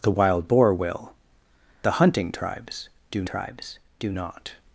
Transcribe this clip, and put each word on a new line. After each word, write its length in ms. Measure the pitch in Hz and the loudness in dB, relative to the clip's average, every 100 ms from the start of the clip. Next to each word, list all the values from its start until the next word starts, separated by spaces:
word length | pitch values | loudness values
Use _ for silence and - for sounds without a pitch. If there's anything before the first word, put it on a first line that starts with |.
The 80 | 107 | 2
wild 360 | 98 95 90 82 | 4 4 2 2
boar 260 | 123 113 | 4 6
will, 400 | 90 87 - - _ _ _ _ _ _ _ | 4 -2 -6 -12 _ _ _ _ _ _ _
the 100 | 107 | -2
hunting 380 | - 175 - 90 | 4 4 4 -4
tribes 580 | - 92 98 117 - - _ _ | -6 -8 -8 -12 -16 -16 _ _
do 140 | 104 | -6
tribes 540 | 92 95 98 - - - _ _ | -4 -6 -10 -12 -18 -18 _ _
do 140 | 107 | -6
not. 420 | 95 87 - - - _ | -4 -8 -12 -18 -20 _